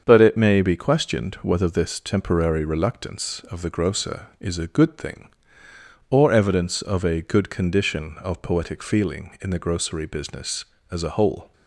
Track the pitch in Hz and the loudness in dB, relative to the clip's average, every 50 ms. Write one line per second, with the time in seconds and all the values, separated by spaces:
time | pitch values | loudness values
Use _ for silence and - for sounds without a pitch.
0 | _ - 120 110 110 107 - 113 110 104 101 98 92 95 87 - - - 143 156 | _ 8 8 10 10 8 6 4 4 6 6 4 4 2 0 0 0 0 0 0
1 | - - - 67 58 95 - - - - 87 90 95 85 85 87 80 - - - | 0 -4 -4 -4 -4 -6 -10 -8 -2 -2 0 0 0 0 0 -2 -2 -2 -6 -12
2 | _ - - 98 - - 90 85 82 82 80 78 78 78 78 78 90 117 - _ | _ -4 -4 -4 -2 0 0 2 2 0 0 -2 -2 -2 -2 -2 -2 -2 -4 _
3 | - - - - - - - - - - - 87 87 82 - - 82 92 101 - | -14 -14 -10 -10 -10 -10 -10 -12 -12 -14 -12 -8 -8 -6 -4 -2 -2 -2 -2 -2
4 | - - - - - - _ _ - 98 85 85 82 85 _ - 156 160 - - | -6 -6 -8 -10 -12 -18 _ _ -8 -6 -6 -6 -6 -2 _ 2 2 2 2 -10
5 | - - - - - - _ _ _ _ _ _ - - - - - - - _ | -12 -12 -12 -14 -20 -20 _ _ _ _ _ _ -20 -20 -20 -20 -20 -20 -20 _
6 | _ _ 131 135 147 139 - 110 98 101 92 92 87 87 - - - - 101 90 | _ _ 4 4 4 6 6 4 4 4 2 0 0 -2 -4 -8 -4 -2 -2 0
7 | 90 85 82 82 82 - - 104 92 - - - 92 87 87 98 95 - - 80 | 0 0 -2 -2 -2 2 0 0 0 0 -4 -2 -2 0 0 0 0 0 -4 -4
8 | 78 76 76 - - 92 87 - - - 90 85 82 - 80 - - - - 107 | -8 -10 -14 -10 -8 -8 -8 -6 -4 -2 -2 -2 -2 -4 -10 -12 -6 -2 0 0
9 | 104 82 69 78 - - - _ - 98 90 82 - 85 85 85 - - - 80 | 0 0 -4 -8 -14 -16 -16 _ -6 -4 -4 -4 -2 -2 -2 -2 -4 -6 -6 -8
10 | 78 76 - 76 76 - - - - - - - - _ _ _ _ _ 90 85 | -8 -8 -8 -10 -10 -8 -12 -12 -10 -10 -10 -10 -10 _ _ _ _ _ -8 -6
11 | 82 76 - - 107 92 - - - _ _ _ _ | -6 -4 0 2 2 2 2 -4 -14 _ _ _ _